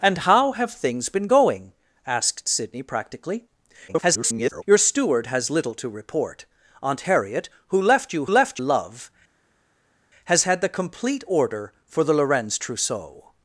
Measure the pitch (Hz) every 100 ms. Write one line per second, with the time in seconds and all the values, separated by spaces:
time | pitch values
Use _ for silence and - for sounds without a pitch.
0 | 196 175 180 220 269 233 240 - 143 123
1 | 120 196 202 262 226 95 95 _ _ _
2 | - 123 - - - - 110 123 135 117
3 | - - 160 226 _ _ _ - - 165
4 | 180 175 170 113 120 - - 202 - -
5 | 240 120 113 127 120 160 131 110 123 104
6 | - 156 101 - - _ _ _ 135 139
7 | 180 175 98 120 - _ _ 190 190 269
8 | - 160 139 226 262 - 127 127 87 120
9 | - _ _ _ _ _ _ _ _ _
10 | _ _ - 175 185 180 190 - 180 -
11 | 240 277 - 170 120 107 104 _ _ -
12 | 156 151 139 139 107 - - 113 - 110
13 | 76 - _ _